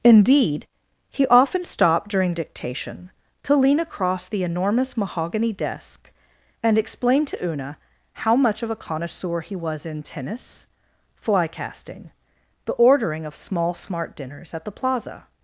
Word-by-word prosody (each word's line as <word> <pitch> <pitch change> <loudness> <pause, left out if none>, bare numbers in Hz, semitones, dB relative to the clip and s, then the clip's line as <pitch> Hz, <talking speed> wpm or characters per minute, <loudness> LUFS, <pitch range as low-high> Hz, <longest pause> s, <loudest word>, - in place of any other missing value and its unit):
Indeed, 230 - +7 0.5
he 275 -1 +2
often 275 +9 +5
stopped 170 - +2
during 190 -3 +1
dictation 165 +2 -7 0.3
to 285 - +4
lean 280 +2 +5
across 185 - -2
the 205 -4 -2
enormous 200 +10 0
mahogany 205 +3 -1
desk 195 - -7 0.5
and 225 -1 +4
explain 245 +6 +2
to 275 - -7
Una 145 -4 -4 0.4
how 225 +1 +2
much 240 -4 +2
of 225 - -2
a - - -2
connoisseur 170 -1 -4
he 195 +5 -9
was 160 -4 -5
in 155 -2 -6
tennis, 150 - -8 0.5
fly 190 -6 +2
casting, 165 - -10 0.6
the - - -2
ordering 235 - +4
of 150 - -9
small, 170 -2 -2
smart 170 -1 -6
dinners 145 +5 -11
at 160 0 -7
the 210 - -6
Plaza. 260 +2 -3
190 Hz, 145 wpm, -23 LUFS, 165-235 Hz, 0.6 s, Indeed